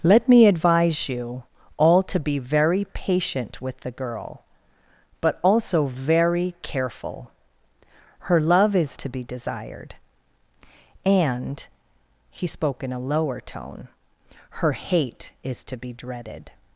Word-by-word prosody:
Let 215 +8 +6
me 240 -3 +10
advise 170 -4 +3
you 125 0 -6 0.3
all 165 +4 +6
to 185 0 -2
be 145 -1 -2
very 155 +9 +1
patient 180 - -3
with 130 -1 -8
the 125 - -7
girl, 120 -2 -8 0.8
but - - +1
also 185 -5 +3
very 165 +7 +1
careful. 130 - -6 0.9
Her 170 -2 +3
love 185 +6 +4
is 160 -6 0
to 135 - -5
be 125 0 -7
desired, 125 0 -9 1.1
and" 140 -8 +1 0.7
he 180 - -5
spoke 150 -4 -3
in 130 -1 -5
a 125 - -5
lower 145 0 -2
tone - - -13 0.7
"her - - +3
hate 155 -9 -3
is 130 -2 -5
to 130 - -8
be 125 0 -10
dreaded. 120 -2 -11
150 Hz, 125 wpm, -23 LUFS, 125-175 Hz, 1.1 s, me